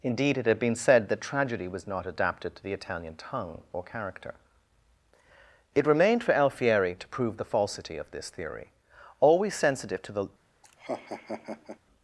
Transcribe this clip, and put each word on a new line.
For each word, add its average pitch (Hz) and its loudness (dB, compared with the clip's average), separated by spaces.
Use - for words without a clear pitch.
Indeed, 131 2
it 123 -4
had 113 4
been 117 2
said 113 6
that 107 0
tragedy 120 -2
was 92 -8
not 92 -6
adapted 90 -2
to - -20
the 98 -6
Italian 85 -10
tongue 90 -10
or 90 -8
character. - -10
It 143 4
remained 190 4
for 170 2
Alfieri 110 2
to - -18
prove 113 -2
the 107 -6
falsity 101 -2
of 73 -10
this 73 -12
theory. 69 -12
Always 175 6
sensitive 120 0
to - -14
the 101 -2